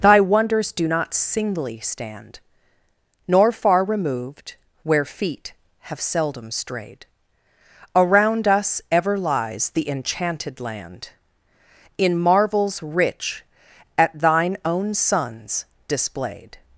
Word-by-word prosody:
thy 205 Hz, +1 st, +9 dB
wonders 215 Hz, +2 st, +2 dB
do 165 Hz, -2 st, -2 dB
not 160 Hz, +1 st, -1 dB
singly 165 Hz, -, -2 dB
stand, 110 Hz, -2 st, -8 dB, 0.9 s
Nor 195 Hz, +6 st, +6 dB
far 190 Hz, -4 st, +3 dB
removed 145 Hz, -11 st, -5 dB, 0.3 s
where 155 Hz, -2 st, +2 dB
feet -, -, -7 dB, 0.3 s
have -, -, -11 dB
seldom 140 Hz, -9 st, -3 dB
strayed; -, -, -7 dB, 0.9 s
Around 205 Hz, +4 st, +5 dB
us 200 Hz, 0 st, +3 dB
ever 195 Hz, +4 st, +2 dB
lies 140 Hz, -11 st, -2 dB
the 155 Hz, -2 st, -3 dB
enchanted 145 Hz, +1 st, -4 dB
land, 105 Hz, -7 st, -10 dB, 0.9 s
In 180 Hz, -3 st, +2 dB
marvels 200 Hz, +3 st, +2 dB
rich 160 Hz, +3 st, -2 dB, 0.5 s
at 165 Hz, -1 st, +4 dB
thine 165 Hz, +4 st, +3 dB
own 190 Hz, +6 st, -2 dB
sons 125 Hz, -, -1 dB, 0.2 s
displayed. -, -, -4 dB
175 Hz, 105 wpm, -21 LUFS, 145-200 Hz, 0.9 s, thy